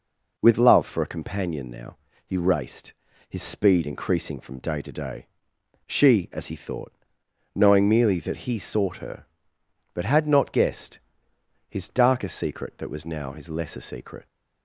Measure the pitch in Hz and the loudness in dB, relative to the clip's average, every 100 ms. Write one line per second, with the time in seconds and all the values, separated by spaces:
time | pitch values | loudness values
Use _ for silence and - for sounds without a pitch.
0 | _ _ _ _ 113 110 123 98 - - | _ _ _ _ 4 6 6 6 4 -4
1 | 78 80 - 101 90 76 64 58 55 - | -4 -4 -6 -6 -4 -4 -6 -10 -14 -18
2 | _ _ _ 92 87 80 64 - - _ | _ _ _ -2 0 0 -2 -12 -14 _
3 | _ _ _ 92 - - 104 90 76 71 | _ _ _ -8 -6 2 4 4 0 -6
4 | - 87 - 71 - 65 80 76 71 69 | -2 -2 -2 -8 -10 -8 -4 -4 -6 -8
5 | 69 58 - _ _ _ _ _ _ - | -8 -10 -14 _ _ _ _ _ _ 4
6 | 143 110 85 - - 78 - 60 52 _ | 6 4 0 -8 -8 -10 -8 -10 -10 _
7 | _ _ _ _ _ - 101 101 101 113 | _ _ _ _ _ 4 6 6 6 4
8 | 117 90 90 - - 113 - 110 95 - | 4 2 -2 -6 -4 -4 -2 -2 -2 -4
9 | 57 - _ _ _ _ _ _ _ - | -12 -12 _ _ _ _ _ _ _ -6
10 | 95 151 151 143 - 127 87 - - - | 0 0 4 2 2 2 0 0 -14 -16
11 | _ _ _ _ _ _ _ 98 - - | _ _ _ _ _ _ _ -8 -4 2
12 | 123 127 92 - 80 - - - - 73 | 2 2 -4 -4 -6 -6 -12 -10 -8 -8
13 | 82 80 69 67 76 78 78 73 - 62 | -6 -6 -6 -10 -8 -6 -6 -8 -8 -10
14 | - 50 - _ _ _ | -12 -18 -18 _ _ _